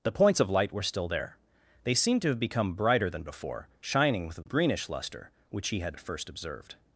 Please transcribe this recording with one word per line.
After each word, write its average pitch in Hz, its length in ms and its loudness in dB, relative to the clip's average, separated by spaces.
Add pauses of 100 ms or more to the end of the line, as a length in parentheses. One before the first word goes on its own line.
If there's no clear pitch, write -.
The 113 80 0
points 196 280 4
of 101 100 4
light 95 240 2
were 101 80 -4
still 92 260 -2
there. 82 300 -4 (460)
They 123 100 0
seemed 240 300 2
to 165 60 2
have 123 100 0
become 110 340 0
brighter 107 340 4
than 80 140 -4
before, 76 460 -10 (120)
shining 135 460 2
with 85 140 -10
a - 80 -12
greenish 139 420 0
luster 65 400 -8 (220)
which - 180 -4
he 101 120 -2
had 80 160 -6
at 71 100 -14
first - 280 -8
observed. 76 480 -12 (180)